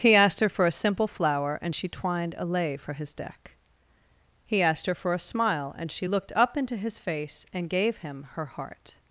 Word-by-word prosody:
He 230 -3 +10
asked 200 -3 +8
her 215 - +5
for 185 -1 +3
a 170 - +4
simple 210 +4 +1
flower, 150 -7 0
and 170 -2 -3
she 180 - -3
twined 175 -2 -3
a - - -4
lei 170 -5 -1
for 145 +1 -8
his 150 0 -8
deck. - - -13 0.9
He 205 -4 +3
asked 160 +1 +3
her 180 - +1
for 175 +1 -2
a 180 - 0
smile, 185 - 0
and 165 -2 -6
she 180 - -3
looked 195 +1 -1
up 240 +2 +5
into 260 -5 -2
his 220 +1 -5
face 150 -4 -5
and 180 -2 -4
gave 200 +6 +1
him 140 -3 -11
her 160 - -5
heart. 135 - -12
175 Hz, 215 wpm, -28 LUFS, 155-205 Hz, 0.9 s, He